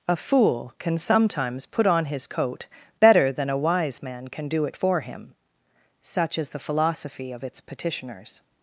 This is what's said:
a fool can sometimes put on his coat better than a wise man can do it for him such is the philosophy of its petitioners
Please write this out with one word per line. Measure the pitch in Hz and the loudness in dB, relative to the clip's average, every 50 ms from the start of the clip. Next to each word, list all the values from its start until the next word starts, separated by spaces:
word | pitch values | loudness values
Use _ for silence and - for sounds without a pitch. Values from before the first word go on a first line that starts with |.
| _ | _
a | - 180 | -2 -2
fool | - - - 277 269 226 165 123 117 123 127 _ _ | -2 0 2 4 4 6 4 2 0 -6 -12 _ _
can | - 170 165 | -4 -2 0
sometimes | 165 - - - 220 226 214 - 156 131 123 123 135 - | 0 2 4 4 4 4 2 0 -2 -4 -4 -4 -8 -10
put | _ - - 214 | _ -2 0 2
on | 196 170 165 160 | 2 2 2 0
his | 139 151 131 - | -2 -4 -4 -6
coat | - - - 143 123 131 - - _ - - - _ _ _ | -4 -2 -2 -2 -2 -4 -8 -14 _ -18 -20 -20 _ _ _
better | 214 226 220 180 139 135 | 8 8 8 8 6 2
than | 131 147 139 139 | 0 -2 -2 -2
a | 139 | -2
wise | 139 143 160 175 180 165 143 123 - | 0 0 0 0 0 -2 -2 -4 -6
man | - 131 127 123 127 | -8 -10 -10 -10 -12
can | 131 - - 151 | -10 -10 -8 -6
do | 143 160 160 151 | -2 0 0 -2
it | 135 - | -2 -2
for | - - 185 185 160 | -2 0 0 0 0
him | 110 120 120 101 101 - _ _ _ _ _ _ _ _ _ _ _ _ _ _ | -2 -6 -12 -14 -14 -18 _ _ _ _ _ _ _ _ _ _ _ _ _ _
such | - - - 185 165 156 - 165 | -8 -4 0 0 0 0 -2 -4
is | 151 - | -6 -6
the | - 143 | -8 -10
philosophy | - - 151 156 156 160 160 - - 143 - - 131 127 | -6 -2 0 2 2 0 0 -2 -6 -6 -6 -10 -10 -10
of | 123 120 135 | -8 -8 -8
its | 123 - - | -8 -8 -10
petitioners | _ - 139 - - 170 - - - 127 110 92 104 - - - _ _ _ _ | _ -10 -8 -4 -4 -4 -4 -6 -10 -12 -14 -12 -10 -10 -10 -10 _ _ _ _